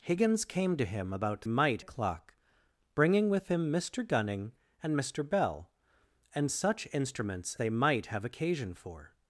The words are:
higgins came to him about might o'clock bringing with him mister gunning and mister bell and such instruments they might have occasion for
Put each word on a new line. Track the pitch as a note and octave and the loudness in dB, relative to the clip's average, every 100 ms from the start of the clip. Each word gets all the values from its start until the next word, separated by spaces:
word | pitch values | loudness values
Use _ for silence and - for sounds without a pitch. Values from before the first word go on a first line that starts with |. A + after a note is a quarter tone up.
higgins | - F3 A3+ A3 | -2 2 4 2
came | - F3+ F#3 D#3+ | 0 -2 0 2
to | |
him | G#2+ G#2+ F#2 | 0 -2 -2
about | F#2+ G#2+ G#2 A2+ | -2 -2 -2 -2
might | A#2 D3 A2+ | 2 2 2
o'clock | - - G#2 E2 - _ _ _ _ _ _ | -6 -4 -2 -2 -12 _ _ _ _ _ _
bringing | - D#3 G3+ G#3 | 2 4 6 4
with | G3 - | 0 2
him | F3 D#3+ | 0 2
mister | E3 - - | 0 -2 -8
gunning | A3+ B2+ G#2 G2+ G#2 _ _ _ | 0 0 2 -2 -6 _ _ _
and | D#3+ | 0
mister | D3 C3 - | 0 0 -4
bell | D3 G3+ A#2 D2+ - _ _ _ _ _ _ | 0 2 2 -2 -14 _ _ _ _ _ _
and | D3 C#3+ | -2 -2
such | - G3 G#3+ - | 2 0 0 -4
instruments | D3 C3 - G#2 F#2 - - | -2 -2 -2 -4 -4 -8 -2
they | A2+ | 0
might | A2+ C#3+ B2 - | 2 4 2 -2
have | G#2 | -6
occasion | A#2 - D#3+ E3 G#2 | -6 -4 -2 -2 -4
for | E2+ F#2 D#2+ D#2+ _ | -8 -14 -14 -18 _